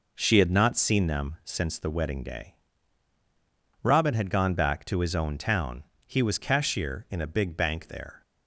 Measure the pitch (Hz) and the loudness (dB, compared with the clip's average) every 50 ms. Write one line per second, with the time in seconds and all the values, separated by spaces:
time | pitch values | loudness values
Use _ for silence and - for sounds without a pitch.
0 | _ _ _ - - - 117 101 92 87 90 98 107 120 - - - - 110 104 | _ _ _ -4 2 6 6 6 6 6 6 4 4 4 2 0 0 2 2 2
1 | 92 82 76 71 71 71 78 - _ - - - 90 80 - - - 80 78 82 | 4 2 0 0 -2 -4 -6 -10 _ -12 -4 -4 -4 -4 -4 -4 -6 -4 -2 0
2 | 80 73 69 67 64 64 62 53 - - _ _ _ _ _ _ _ _ _ _ | -2 -2 -2 -6 -6 -8 -10 -10 -12 -14 _ _ _ _ _ _ _ _ _ _
3 | _ _ _ _ _ _ _ _ _ _ _ _ _ _ _ _ - 120 135 156 | _ _ _ _ _ _ _ _ _ _ _ _ _ _ _ _ 2 4 4 4
4 | 160 151 120 110 101 92 95 98 95 92 90 95 80 73 73 - - - 104 87 | 4 2 0 0 0 0 2 2 2 2 2 2 2 0 0 -4 -4 -4 -2 0
5 | 87 82 95 85 78 76 73 73 - - 110 92 78 64 62 64 - _ _ _ | 0 0 0 -2 -2 -2 -4 -4 -2 -2 -2 0 -2 -4 -8 -12 -16 _ _ _
6 | _ _ - 131 123 107 101 - - - 135 143 143 - - 104 80 69 67 - | _ _ -2 0 0 0 -2 -4 -2 0 0 0 0 -2 -4 -4 -4 -4 -6 -8
7 | - _ 98 87 78 76 - 107 101 87 80 82 87 78 78 80 - - - - | -10 _ -6 -6 -6 -2 0 -2 -2 -2 0 -2 0 0 0 -4 -8 -12 -12 -12
8 | - - - - _ _ _ _ _ | -12 -12 -16 -20 _ _ _ _ _